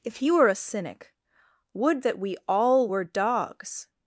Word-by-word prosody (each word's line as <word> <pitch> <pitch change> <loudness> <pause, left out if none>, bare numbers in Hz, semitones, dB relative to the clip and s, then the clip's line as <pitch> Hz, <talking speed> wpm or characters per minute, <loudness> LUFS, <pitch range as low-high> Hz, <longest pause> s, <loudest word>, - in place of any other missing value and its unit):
If 240 - -10
he 280 +4 0
were 335 -5 +7
a 195 - +2
Cynic, 210 - -9 0.6
would 310 -5 0
that 245 - -1
we 195 -1 -6
all 245 +5 +3
were 195 -1 -2
dogs! 200 +7 -4
230 Hz, 160 wpm, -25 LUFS, 195-265 Hz, 0.6 s, were